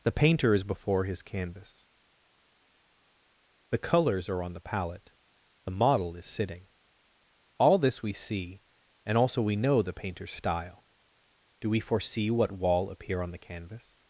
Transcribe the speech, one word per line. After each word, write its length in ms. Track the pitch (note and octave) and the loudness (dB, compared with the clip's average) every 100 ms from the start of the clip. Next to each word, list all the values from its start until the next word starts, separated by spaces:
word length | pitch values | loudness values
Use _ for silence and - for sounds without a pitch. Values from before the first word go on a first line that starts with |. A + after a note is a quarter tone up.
The 80 | A#2+ | -2
painter 440 | - D3+ E3 B2 | 2 4 4 4
is 80 | G#2 | 4
before 400 | G2 G2 - F#2+ | 2 -6 0 0
his 180 | F#2+ F2+ | 0 -6
canvas, 640 | - F#2+ F2+ F2+ F#2 - _ _ _ _ _ _ _ _ _ _ _ _ _ _ _ _ _ _ _ | -8 -6 -6 -10 -18 -20 _ _ _ _ _ _ _ _ _ _ _ _ _ _ _ _ _ _ _
the 60 | A#2 | -4
colors 520 | - E3+ D3+ F#2+ F#2 | 2 4 4 0 -2
are 120 | F#2 | -4
on 120 | F2+ | -4
the 80 | F2 | -8
palette, 500 | - G#2 F2 F2 - _ _ _ _ _ - | -6 -4 -4 -8 -18 _ _ _ _ _ -8
the 60 | |
model 440 | F#2 B2 B2+ F2 E2+ | 2 4 4 0 -8
is 100 | |
sitting 440 | - - F#2+ F2+ F#2 _ _ _ _ _ _ _ _ _ | -10 -4 -6 -6 -18 _ _ _ _ _ _ _ _ _
all 220 | C3 F#3+ | 4 6
this 240 | C3+ - | 2 0
we 100 | G#2+ | -6
see, 480 | G2+ - G#2 F2+ F#2 _ _ _ _ | -6 -4 -6 -6 -14 _ _ _ _
and 140 | G#2+ A2 | 0 2
also 240 | B2 - | 4 2
we 140 | G#2+ | 0
know 280 | G#2 B2+ C3+ | 2 2 2
the 100 | F#2 | 0
painter's 380 | - G2 F2 - | -4 -10 -10 -12
style: 540 | - G2 E2+ E2+ - _ _ _ _ _ _ _ _ | -6 -2 -2 -6 -16 _ _ _ _ _ _ _ _
do 120 | G#2+ | -2
we 80 | A2 | -2
foresee 500 | - A2 - - G#2+ | 0 -2 -2 -2 0
what 220 | A#2 A2 | 0 0
wall 400 | G2 F2+ F2+ F#2+ | 0 2 2 0
appear 320 | - - F#2 | -8 -6 -4
on 80 | F2 | -4
the 100 | F2 | -10
canvas? 560 | - F2 F2 A2+ - _ | -14 -14 -12 -16 -18 _